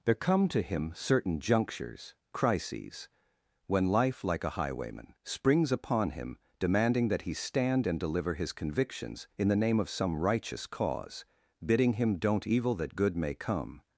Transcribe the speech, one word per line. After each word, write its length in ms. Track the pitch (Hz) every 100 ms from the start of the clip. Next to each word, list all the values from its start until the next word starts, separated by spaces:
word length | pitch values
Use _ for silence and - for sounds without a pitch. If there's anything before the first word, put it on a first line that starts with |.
There 100 | -
come 320 | 113 - 190 196
to 120 | 120
him 320 | - 82 80
certain 440 | 85 - 135 92 80
junctures, 760 | 101 113 107 - 60 53 - _ _
crises, 720 | - 127 92 - 57 50 - - _ _ _ _ _ -
when 220 | 95 92
life, 340 | 104 131 127
like 200 | 95 82
a 60 | 78
highwayman, 680 | - 71 64 58 55 - -
springs 500 | - - 135 156 151
upon 380 | 131 - 117 95
him, 280 | 71 62 62 _ _
demanding 500 | 90 101 117 120 117
that 140 | 92
he 100 | 95
stand 520 | 76 - 139 127 131
and 140 | 107 85
deliver 360 | 82 85 80
his 180 | 80 80
convictions 760 | - 78 76 131 - 57 - - -
in 120 | 101
the 80 | 101
name 220 | 110 110
of 100 | 92
some 260 | - 95
righteous 520 | 78 90 113 - 58 -
cause, 580 | - 92 65 - - - _ _ _
bidding 300 | 80 113 127
him 220 | 110 113 92
don't 300 | 104 104 98
evil 280 | 120 120
that 200 | 98 76
good 220 | 87 101 85
may 180 | 78
come. 460 | 69 - 92 58 - _